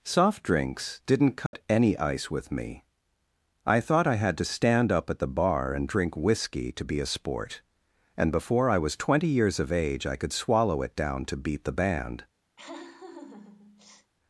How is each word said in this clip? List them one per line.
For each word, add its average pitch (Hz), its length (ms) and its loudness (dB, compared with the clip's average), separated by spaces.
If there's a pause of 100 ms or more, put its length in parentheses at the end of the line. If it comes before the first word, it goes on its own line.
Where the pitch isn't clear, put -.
Soft 196 380 2
drinks 67 640 0
didn't 131 320 4
cut - 220 -8 (100)
any 110 280 6
ice 71 340 -2
with 69 200 -6
me. 58 340 -8 (800)
I 113 120 2
thought 160 280 0
I 131 80 2
had 101 240 0
to 90 60 0
stand 117 460 2
up 85 200 0
at - 80 -4
the 73 80 0
bar 69 460 0
and 71 140 -2
drink 87 300 -2
whiskey 76 540 -2
to - 120 -10
be 71 160 -4
a 69 60 -2
sport, - 560 -8 (540)
and 82 160 2
before 120 380 2
I 98 80 4
was 76 180 0
twenty 151 320 2
years 113 320 2
of 69 100 0
age 78 360 0
I 69 100 -2
could 76 160 -4
swallow 110 500 2
it 60 140 -6
down 67 300 -2
to - 100 -6
beat 71 280 -4
the 73 80 -2
band. 67 520 -2 (2000)